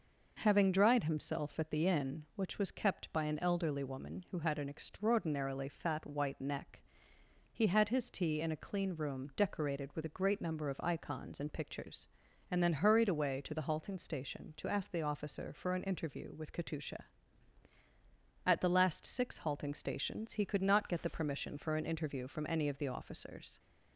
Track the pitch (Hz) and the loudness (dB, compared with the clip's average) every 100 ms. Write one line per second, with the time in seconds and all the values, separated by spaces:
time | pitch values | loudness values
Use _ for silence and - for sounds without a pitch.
0 | _ _ _ - 214 202 190 185 208 247 | _ _ _ 2 6 8 6 8 8 6
1 | 156 156 - 151 147 - 156 151 175 165 | 4 0 0 -2 -2 -2 -2 2 4 4
2 | 135 151 151 - 190 - 196 - 202 - | 2 -4 -8 -6 -6 -2 -4 0 0 0
3 | - 160 151 151 180 175 165 139 135 131 | -4 -2 0 0 0 2 0 -2 -4 -6
4 | 143 170 - 175 156 147 139 143 - - | -6 -8 -6 -2 0 0 -4 -6 -10 -2
5 | 214 233 165 143 139 135 139 - 170 156 | 2 2 2 0 0 -2 -4 -4 -2 -2
6 | - 147 143 - 135 143 - - - - | -4 -2 -2 0 -2 -2 -6 -18 -20 -20
7 | - - - - _ - 214 208 214 254 | -20 -20 -20 -20 _ 2 4 4 4 2
8 | - - 165 151 160 156 - 202 196 160 | 0 0 0 2 0 -4 -4 -2 -2 0
9 | 151 131 139 - 202 - 147 139 139 - | -2 -2 -6 2 2 2 -2 -2 -4 -4
10 | 151 - 190 202 170 156 151 135 170 170 | -6 0 0 2 0 0 -2 0 0 -2
11 | - 135 - 143 147 - 151 - - - | -2 -6 -6 -4 -4 -4 -6 -6 -8 -10
12 | - _ _ - - 180 175 147 202 220 | -12 _ _ -20 -4 2 2 4 6 6
13 | 226 151 143 135 - 156 143 156 - 190 | 4 2 0 -2 -4 -4 0 -2 -2 -8
14 | - - - - 160 151 - 202 - 170 | -4 -4 -4 -10 -10 -8 -2 -2 0 -2
15 | 151 147 151 151 147 151 185 185 190 185 | -2 -2 -4 -6 -8 -4 -2 -2 -2 -2
16 | 156 - - 156 156 - - 147 - - | -4 -6 -8 -8 -6 -4 -4 -4 -6 -8
17 | - _ _ - - - - - _ - | -10 _ _ -20 -20 -20 -20 -20 _ -20
18 | - - _ - 180 180 175 180 185 - | -20 -20 _ -4 2 4 4 4 4 2
19 | - - 247 - 156 147 143 147 - 120 | -2 -2 -2 -2 -2 -2 -4 -2 -4 -2
20 | - 202 220 - 202 196 190 208 - 170 | -4 -4 -4 -2 0 2 4 2 2 -2
21 | 160 - 151 139 139 143 - 156 156 160 | -2 -2 -2 -2 -4 -4 -2 0 0 -2
22 | 151 135 127 - 151 160 147 135 139 127 | -2 -4 -4 -4 -2 0 0 0 -2 -4
23 | - - - - - - _ _ _ | -6 -10 -8 -10 -12 -14 _ _ _